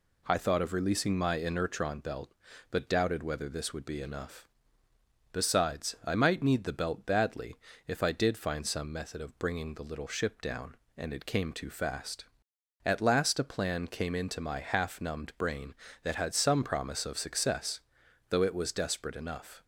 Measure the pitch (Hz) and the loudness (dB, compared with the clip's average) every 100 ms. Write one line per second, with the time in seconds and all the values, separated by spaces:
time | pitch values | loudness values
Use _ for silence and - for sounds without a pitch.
0 | _ _ - 87 - 90 82 92 95 98 | _ _ 0 2 4 4 4 2 2 2
1 | 107 95 87 85 101 87 90 - 78 73 | 2 2 2 2 0 0 0 0 -2 -2
2 | 76 67 67 _ - - - 90 - 90 | -6 -6 -8 _ -20 -20 -2 -2 2 4
3 | 90 82 78 73 71 80 - 76 69 73 | 4 2 -2 -4 -4 -4 -4 -6 -6 -6
4 | 69 71 67 - - _ _ _ _ _ | -4 -8 -10 -14 -20 _ _ _ _ _
5 | _ _ _ 92 - 98 82 73 - - | _ _ _ -2 4 4 4 0 -8 -6
6 | - 90 151 185 139 127 92 73 82 - | 0 4 4 4 4 4 2 -2 -2 -2
7 | - 98 110 - 62 - - - - - | 2 2 2 -2 -10 -12 -18 -16 -8 0
8 | 87 80 110 113 - 76 76 78 76 78 | 0 4 2 2 -2 -2 -2 -4 -4 -6
9 | 78 78 73 - 87 87 78 76 76 78 | -8 -8 -10 -2 -2 -2 -4 -8 -8 -8
10 | - - 113 - - 62 - - _ - | -6 -2 -2 -2 -6 -4 -8 -14 _ -8
11 | 82 71 - 104 82 - - - 78 67 | -6 -6 -2 0 0 -4 -10 -4 -4 -2
12 | - - - _ _ _ _ _ - 95 | -8 -12 -14 _ _ _ _ _ -2 4
13 | 113 127 151 - - - 92 87 87 - | 4 4 4 0 0 0 0 0 -2 -2
14 | 90 90 90 - 80 71 - 95 90 - | 0 0 -2 -4 -4 -4 0 0 0 -2
15 | 85 78 76 - 87 71 69 - - - | -4 -4 -8 -2 -2 -2 -8 -14 -20 -6
16 | 85 82 85 - - 143 - 73 67 - | -4 0 0 2 4 4 4 0 0 -4
17 | 76 - - - 131 - - - _ _ | -4 -4 -4 0 0 0 -4 -8 _ _
18 | _ _ _ 90 95 87 80 - 80 - | _ _ _ 4 4 2 -2 0 -2 -2
19 | 73 71 80 80 - - | -4 -6 -6 -8 -10 -20